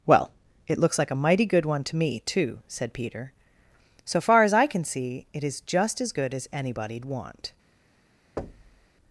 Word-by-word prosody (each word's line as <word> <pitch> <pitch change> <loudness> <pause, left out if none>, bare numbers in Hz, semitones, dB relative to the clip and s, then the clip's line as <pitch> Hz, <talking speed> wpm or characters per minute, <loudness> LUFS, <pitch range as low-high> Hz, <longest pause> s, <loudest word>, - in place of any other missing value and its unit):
"Well, - - +6 0.4
it - - -1
looks 165 -1 +3
like 150 -2 0
a 135 +1 -2
mighty 180 +9 +5
good 180 -5 +3
one 150 -2 -1
to 150 - -6
me, 150 -9 -1
too," 150 -4 -2
said 120 -2 -7
Peter. 120 +1 -9 0.7
"So 175 - 0
far 225 0 +8
as 210 0 +3
I 235 +5 +7
can 190 - -4
see, 130 -1 -6
it 150 -1 -7
is 140 -1 -4
just 200 +8 0
as 245 -3 -3
good 135 -2 -3
as 130 -1 -7
anybody'd 120 -4 -7
want." 130 -6 -9
145 Hz, 180 wpm, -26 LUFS, 130-180 Hz, 0.7 s, far